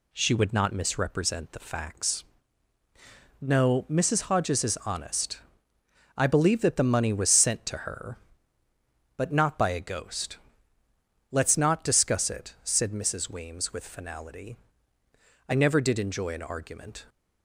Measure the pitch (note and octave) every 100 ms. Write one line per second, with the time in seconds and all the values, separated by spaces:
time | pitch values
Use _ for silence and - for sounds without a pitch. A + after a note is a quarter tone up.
0 | _ - - A2+ G#2 G#2+ G2+ G2 F2 -
1 | F2 - F2+ E2+ D#2 - - E2+ D#2+ -
2 | - - - _ _ _ _ _ _ _
3 | - - - _ C3+ C#3 C3 B2+ - D#3
4 | F3 - - F#3+ D#3+ C#3 A#2+ - A2 F2
5 | D2+ - - - - _ _ _ _ _
6 | _ - C3+ D3+ E3+ A3+ F#3 - B2+ A#2+
7 | A2+ G2+ F#2+ - - A2+ - - - -
8 | - - _ _ _ _ _ _ _ _
9 | _ - B2+ D3+ D#3 - G2 F2 F2 F2+
10 | - - - - - _ _ _ _ _
11 | _ _ _ C3+ C3 - D3+ D#3+ - -
12 | - G#2+ - F#2+ - - - - A2 G#2
13 | G2+ F#2 - F#2 E2 E2+ - F2+ - -
14 | F2 D#2+ D#2+ F#2 G2 B2 _ _ _ _
15 | _ _ _ _ - C3 C#3+ D3+ B2+ A2
16 | G2+ G2 F2 E2 E2 E2+ E2 E2 E2+ -
17 | - _ _ _